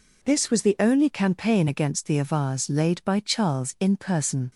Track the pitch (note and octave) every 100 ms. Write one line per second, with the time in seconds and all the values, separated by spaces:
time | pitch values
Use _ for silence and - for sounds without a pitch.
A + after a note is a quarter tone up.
0 | _ _ - D4 - A3 G#3 G3+ G#3+ C4+
1 | D4 - F#3+ F3+ G#3+ A3 D3+ C#3 C#3+ D3
2 | - D3 C#3+ D#3 C3+ C3 - C#3+ E3 F3
3 | - G3 - - F#3+ C3 B2+ - F#3+ G3+
4 | - E3+ - C#3 B2+